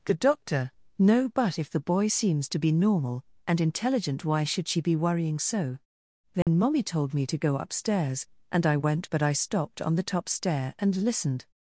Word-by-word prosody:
The 200 - +2
doctor 160 - +1 0.3
no 225 +6 +5
but 225 -9 0
if 155 - -4
the 160 - -1
boy 175 +8 +1
seems 175 - +1
to 170 - -1
be 160 0 +2
normal 160 -9 +2 0.2
and 170 -1 +1
intelligent 170 - 0
why 155 -1 +1
should 165 +3 -2
she 170 - +1
be 165 +1 +1
worrying 165 -1 0
so? 150 - -1 0.6
Then 170 -2 +2
mommy 255 - +3
told 150 -4 -2
me 140 -2 0
to 160 - -3
go 145 -3 0
upstairs, 150 -5 -2 0.2
and 175 -2 +1
I 150 -1 +4
went 150 +4 -1
but 155 -2 0
I 145 0 +3
stopped 145 +1 -2
on 160 - 0
the 185 - +1
top 180 -1 -3
stair 140 -8 -1
and 200 -2 +1
listened. 190 - -1
165 Hz, 195 wpm, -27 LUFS, 150-195 Hz, 0.6 s, no